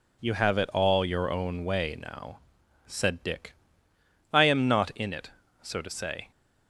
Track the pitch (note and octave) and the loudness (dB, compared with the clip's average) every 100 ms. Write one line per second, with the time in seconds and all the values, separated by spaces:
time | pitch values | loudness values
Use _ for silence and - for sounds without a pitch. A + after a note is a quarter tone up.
0 | _ _ A#2+ G#2 A2 G2+ F#2+ F#2+ F#2+ F#2+ | _ _ -4 2 4 4 0 2 4 4
1 | F#2 F2 F2+ F2+ F2+ F2 F2 F#2+ D#2+ D#2 | 2 0 0 -2 -2 -4 -2 -2 -2 -6
2 | G1+ G1+ - - _ _ _ _ _ - | -12 -12 -14 -16 _ _ _ _ _ -2
3 | G2 F2 - D#2+ - _ _ _ _ _ | -2 0 -8 -8 -12 _ _ _ _ _
4 | _ _ _ D3+ D3+ C#3 B2+ A2+ F#2+ - | _ _ _ 4 4 4 4 4 2 -4
5 | G#2+ E2 - _ _ _ - F2 E2 - | -6 -6 -12 _ _ _ -10 -8 -8 -8
6 | E2+ - - _ _ _ | -8 -8 -12 _ _ _